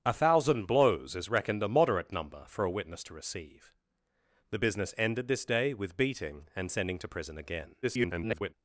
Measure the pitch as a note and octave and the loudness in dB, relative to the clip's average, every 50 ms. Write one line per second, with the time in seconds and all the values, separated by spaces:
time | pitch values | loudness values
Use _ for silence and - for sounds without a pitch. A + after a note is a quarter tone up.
0 | _ B2 A2+ - D3+ D#3+ E3 D#3+ C3 C#3 C#3+ A#2 G2 G2 A#2 C#3 C#3+ B2 F#2 C#2+ | _ 0 2 4 4 6 6 6 6 4 2 2 2 2 6 6 8 6 6 2
1 | C2 - - F2+ F2 F#2+ A#2 G#2+ - - G#2+ G#2 G#2 G2+ A#2 D3 E3 C#3 G#2 F2 | -2 -8 -8 -8 -4 2 0 2 2 2 0 0 0 2 4 4 4 4 4 0
2 | E2 - G2 F2 D#2 D2 D2 D2 C#2 - - - G#2 F2+ F2+ G2+ F2 D#2+ E2+ - | -2 -2 -6 -6 -6 -6 -12 -16 -18 -12 -2 0 0 0 0 -4 -6 -6 -10 -14
3 | - - F2 D#2 - - - F2+ D#2+ D2 - - - - _ _ _ _ _ _ | -12 -14 -14 -12 -10 -8 -8 -10 -10 -12 -18 -20 -20 -20 _ _ _ _ _ _
4 | _ _ _ _ _ _ _ _ _ _ - G#2 A#2 A2+ F#2+ G#2 G2 - - - | _ _ _ _ _ _ _ _ _ _ -4 0 0 0 0 0 -4 -4 -2 0
5 | A2+ A2+ A2+ B2 B2 B2 C3+ - - - A#2+ A#2 B2+ C#3+ C3+ G2 G2 F2+ - - | 0 0 0 -2 -2 -2 -2 -2 0 0 0 0 0 0 -2 -4 -6 -6 0 0
6 | C3+ C3+ C3 - - D2+ D2 D2 D2 - _ G2 F#2 F2+ - A2 F#2+ F#2 F2+ F2 | 0 0 0 -4 -6 -6 -8 -10 -16 -10 _ -6 -6 -2 -2 -2 -2 -2 -2 -6
7 | - - - F2 D#2+ D2+ D2+ D#2 D#2 - E2+ E2 D2 - - _ - B2 - B2 | -8 -8 -8 -8 -8 -8 -10 -12 -8 -6 -6 -8 -8 -10 -10 _ -4 -2 0 0
8 | A#2 - F2+ F2 E2+ A2+ A2 - G#2 F2 - _ | 0 0 0 -4 -2 -2 -2 -4 -4 -8 -6 _